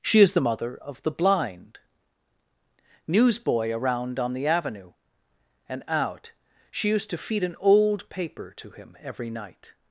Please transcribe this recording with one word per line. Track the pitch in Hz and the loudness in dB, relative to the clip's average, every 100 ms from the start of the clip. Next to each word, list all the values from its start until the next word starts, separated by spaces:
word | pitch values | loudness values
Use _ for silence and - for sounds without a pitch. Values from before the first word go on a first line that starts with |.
She | - 220 | 4 6
is | 196 | 6
the | 175 | 6
mother | 127 113 120 131 | 0 0 -6 -8
of | 143 131 | -12 -6
the | 160 | -8
blind | 139 185 190 117 90 107 - _ _ _ _ _ _ _ _ _ _ _ _ - | 0 2 2 -2 -8 -20 -20 _ _ _ _ _ _ _ _ _ _ _ _ -2
newsboy | 185 247 226 - 117 113 | 2 2 2 0 0 0
around | 113 127 123 123 127 | -2 -2 -2 -4 -4
on | 123 | -4
the | 127 143 | -2 0
avenue, | 170 151 104 92 _ _ _ _ _ _ _ _ | 0 -2 -10 -16 _ _ _ _ _ _ _ _
and | 131 - | -10 -4
out' | 160 120 92 - _ _ _ _ | -2 -2 -6 -20 _ _ _ _
she | - 208 | -4 0
used | 214 - | 0 -2
to | 165 | -6
feed | - 214 | -4 -4
an | 180 - | -4 0
old | 196 208 214 208 - | 6 6 4 -2 -8
paper | - 170 - 92 - | -8 -8 -8 -14 -14
to | 107 | -16
him | 92 95 90 | -16 -20 -14
every | 139 120 117 | -14 -8 -8
night. | 113 101 - - _ _ | -8 -12 -16 -20 _ _